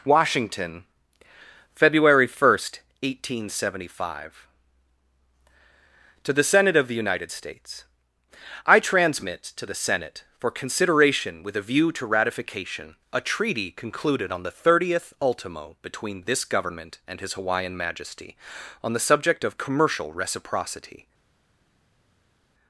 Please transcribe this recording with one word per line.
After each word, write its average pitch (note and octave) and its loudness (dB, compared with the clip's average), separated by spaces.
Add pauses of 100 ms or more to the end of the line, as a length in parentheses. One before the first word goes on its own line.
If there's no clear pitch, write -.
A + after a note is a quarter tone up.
WASHINGTON, A2+ 0 (880)
February D3+ 6
first, - 2 (240)
eighteen B2+ -6
seventy F#2 -6
five. D#2 -12 (1800)
To C#3+ 0
the C3+ 4
Senate G3 6
of C#3+ 6
the A#2+ -6
United F#2+ -2
States: - -14 (800)
I F#3+ 8
transmit E3 0 (140)
to - -12
the F#2+ -10
Senate, E2+ -4 (160)
for A#2 -2
consideration C#3 2
with G2+ -10
a G#2+ -2
view C#3+ 0
to C3+ -8
ratification, G#2+ -4 (180)
a B2+ -2
treaty B2+ -4
concluded A2 -4
on F2+ -6
the F2+ -6
thirtieth E3+ 0
ultimo E2+ -4
between G2 -10
this A#2 -2
Government F2 -4 (100)
and F#2 -12
His F#2+ -10
Hawaiian F#2 -4
Majesty, - -10 (480)
on A2+ -2
the A#2 -2
subject D3+ 2
of G#2 -4
commercial C#3 -2
reciprocity. - -8 (1600)